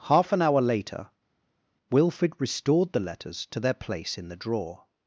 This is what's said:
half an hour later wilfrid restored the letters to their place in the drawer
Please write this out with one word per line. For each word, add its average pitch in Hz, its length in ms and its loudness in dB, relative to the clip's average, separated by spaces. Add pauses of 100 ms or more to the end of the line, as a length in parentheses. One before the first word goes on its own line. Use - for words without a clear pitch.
half 170 280 4
an 185 80 2
hour 147 200 4
later 117 480 -2 (840)
wilfrid 165 480 2
restored 160 520 0
the 120 80 0
letters 85 460 -8
to - 140 -8
their 127 140 0
place - 440 -8
in 87 100 -12
the 87 80 -12
drawer 92 500 -6 (200)